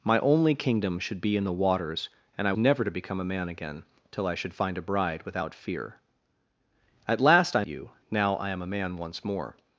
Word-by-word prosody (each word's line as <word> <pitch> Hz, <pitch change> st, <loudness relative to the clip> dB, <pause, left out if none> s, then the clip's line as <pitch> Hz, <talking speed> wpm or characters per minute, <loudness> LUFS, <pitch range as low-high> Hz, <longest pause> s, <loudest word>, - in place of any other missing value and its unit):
My 115 Hz, +1 st, +5 dB
only 150 Hz, +4 st, +5 dB
kingdom 110 Hz, -, 0 dB
should 95 Hz, -1 st, -5 dB
be 105 Hz, +1 st, +1 dB
in 100 Hz, -, 0 dB
the 95 Hz, -2 st, -1 dB
waters, 90 Hz, -3 st, 0 dB, 0.3 s
and 100 Hz, -, 0 dB
I 100 Hz, -, +3 dB
never 130 Hz, +2 st, +4 dB
to 100 Hz, -, -2 dB
become 95 Hz, +1 st, -6 dB
a 95 Hz, -, -4 dB
man 90 Hz, -1 st, -3 dB
again 80 Hz, -2 st, -9 dB, 0.3 s
till -, -, -3 dB
I -, -, -1 dB
should -, -, -5 dB
find 95 Hz, -1 st, -2 dB
a 90 Hz, -, -5 dB
bride 95 Hz, -4 st, -1 dB
without -, -, -5 dB
fear. -, -, -7 dB, 1.1 s
At 115 Hz, +2 st, +1 dB
last 175 Hz, +5 st, +8 dB
I -, -, +4 dB
you; -, -, -11 dB, 0.2 s
now 100 Hz, -2 st, +2 dB
I 100 Hz, 0 st, -4 dB
am 95 Hz, -1 st, -5 dB
a 90 Hz, -, -8 dB
man 95 Hz, -2 st, -4 dB
once 85 Hz, 0 st, -9 dB
more. 100 Hz, -3 st, -5 dB
100 Hz, 215 wpm, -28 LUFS, 90-110 Hz, 1.1 s, last